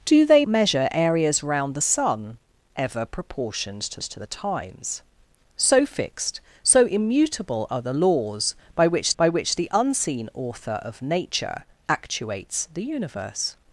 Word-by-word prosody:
Do 310 -1 +7
they 300 -1 +8
measure 210 - +3
areas 165 -3 +2
round 140 -2 -2
the 145 - -6
sun 115 - +1 0.4
ever 120 -4 -3
proportioned 110 - -7
to - - -6
to - - -8
the 105 - -12
times? 195 - -6 0.6
So 270 0 +6
fixed, - - -5 0.2
so 255 -2 +9
immutable 215 - 0
are 125 - -3
the 125 +2 -5
laws 130 - +1 0.2
by 165 0 +5
which 170 0 +1
by 165 0 +5
which 170 - 0
the 175 - -3
unseen 190 - 0
Author 120 -3 -7
of 115 +2 -13
nature 170 +7 -3 0.2
actuates - - -3
the 175 +5 -7
universe. 245 - -5
165 Hz, 140 wpm, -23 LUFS, -, 0.6 s, so